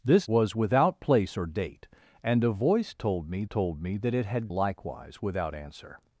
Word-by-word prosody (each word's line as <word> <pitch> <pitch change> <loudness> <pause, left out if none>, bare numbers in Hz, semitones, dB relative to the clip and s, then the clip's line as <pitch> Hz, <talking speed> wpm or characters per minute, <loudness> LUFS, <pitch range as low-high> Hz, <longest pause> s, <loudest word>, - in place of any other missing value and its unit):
This 175 +9 +5
was 110 -1 +3
without 125 - +3
place 110 -9 +3
or 90 -3 -3
date, 80 - -6 0.4
and 120 0 +3
a 120 - +4
voice 190 - +1
told 90 -7 -3
me 95 +3 -4
told 90 -7 -3
me 95 +3 -3
that 120 +4 -2
it 125 -1 +1
had 115 +1 -4
likewise 95 0 -5
without 90 -6 -3
answer. 75 0 -15
105 Hz, 185 wpm, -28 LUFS, 90-120 Hz, 0.4 s, This